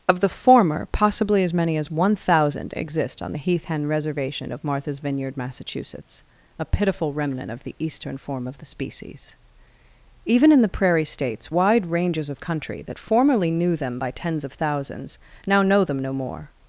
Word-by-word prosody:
Of 180 -1 +5
the 195 - +3
former 215 -10 +5
possibly 210 -1 +4
as 175 -2 -1
many 165 -2 +1
as 150 +1 -3
one 180 +7 +3
thousand 160 -6 +1
exist 155 0 -3
on - - -7
the - - -5
Heath 170 +3 -1
Hen 155 -3 -3
Reservation 150 -2 -3
of - - -10
Martha's 140 -1 -4
Vineyard, 135 -2 -5
Massachusetts, 125 0 -8 0.3
a - - -4
pitiful 180 -7 -1
remnant 140 -5 -4
of 120 +3 -11
the - - -10
eastern 155 -3 -4
form 135 -2 -7
of 130 - -11
the - - -17
species. - - -8 0.9
Even 255 +7 +7
in 275 -5 +8
the 220 - +4
Prairie 175 -4 +2
States 135 -3 -4
wide 190 +4 +3
ranges 170 -3 -1
of 140 - -9
country 165 -4 -6
that - - -11
formerly 225 -6 +3
knew 170 0 +1
them 130 -5 -5
by 130 -1 -4
tens 155 +1 -4
of 135 - -9
thousands 145 -3 -4 0.3
now 195 0 +5
know 195 0 +5
them 140 -5 -3
no 135 0 -4
more. 125 - -7
155 Hz, 185 wpm, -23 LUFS, 140-185 Hz, 0.9 s, in